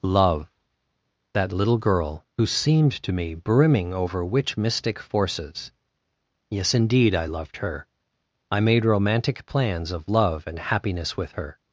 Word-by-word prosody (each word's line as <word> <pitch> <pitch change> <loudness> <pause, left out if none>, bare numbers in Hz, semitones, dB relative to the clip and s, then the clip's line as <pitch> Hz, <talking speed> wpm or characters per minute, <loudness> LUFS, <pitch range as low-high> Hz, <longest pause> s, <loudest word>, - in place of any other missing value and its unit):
"Love... 95 -5 +3 0.9
that - - -1
little 100 +6 +2
girl 90 -8 -1
who 115 - +3
seemed 150 +5 +4
to 100 - -5
me 85 -2 -4
brimming 110 - +3
over 90 -1 -3
which 130 +9 -1
mystic 115 0 -1
forces! 100 -4 -4 0.8
Yes, 100 -3 0
indeed, 115 -3 +4
I 80 -3 -1
loved 80 -1 -8
her. - - -6 0.7
I 105 - +1
made 115 +2 +4
romantic 110 +4 +1
plans 95 - -2
of 85 0 -8
love 100 -8 +2
and 80 +1 -8
happiness 90 -4 -3
with - - -6
her! - - -9
100 Hz, 145 wpm, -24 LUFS, 85-115 Hz, 0.9 s, seemed